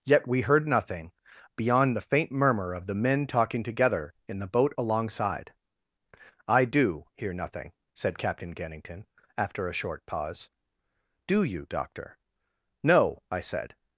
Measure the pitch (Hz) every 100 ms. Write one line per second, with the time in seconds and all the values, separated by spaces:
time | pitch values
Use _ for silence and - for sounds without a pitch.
0 | - 143 123 127 113 151 156 120 - 90
1 | 82 _ _ - - - 110 123 135 110
2 | - 143 165 135 139 110 90 90 95 101
3 | 123 139 143 123 113 123 113 113 127 92
4 | 73 _ - 98 95 120 143 - 117 110
5 | 113 - 104 - - _ _ _ _ _
6 | _ - - _ - 120 127 139 117 76
7 | - _ 104 87 82 85 - _ _ -
8 | 107 85 104 - 87 85 82 78 - 90
9 | - _ _ - 101 - 90 - 92 78
10 | - 82 76 - - _ _ _ _ _
11 | _ _ - 208 170 87 71 82 - -
12 | - - _ _ _ _ _ _ 143 175
13 | 92 - _ 92 - 90 52 - _